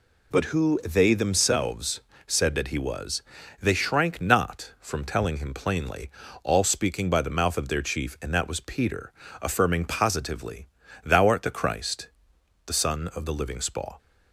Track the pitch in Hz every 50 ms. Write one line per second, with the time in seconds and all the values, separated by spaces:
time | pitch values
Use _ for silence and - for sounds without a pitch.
0 | _ _ _ _ _ _ - - - - - 160 160 156 151 - - 82 80 98
1 | 92 104 117 101 113 101 92 - - - 120 76 65 58 58 57 60 - - -
2 | _ _ - - - - - - 90 78 71 73 69 64 78 71 67 65 58 50
3 | 50 50 - - _ - - - - - - _ - 101 95 - - - 131 143
4 | 160 165 165 - - 98 120 110 - - - - - - - _ - - - 76
5 | 71 73 - 107 107 87 78 71 73 67 67 - - 98 98 85 71 62 50 50
6 | - - - - - - - - _ - 80 92 98 - - - 110 95 - -
7 | 98 92 85 82 73 69 71 82 85 90 - 87 71 69 76 73 71 - - 78
8 | 65 62 - - - 78 87 87 - - 90 - - - - - 123 107 - 50
9 | - - _ - - - - - - 67 - - 95 87 87 85 85 - - -
10 | 110 113 98 80 67 - 73 57 58 57 57 55 62 _ _ _ _ - - -
11 | - 76 82 87 98 104 117 120 - 87 - - - 64 55 52 - - - -
12 | - - _ _ _ _ _ _ _ _ _ _ _ - - - - 80 78 78
13 | 78 - - 73 76 78 76 73 71 64 64 62 - - - - - - - -
14 | _ _ _ _ _ _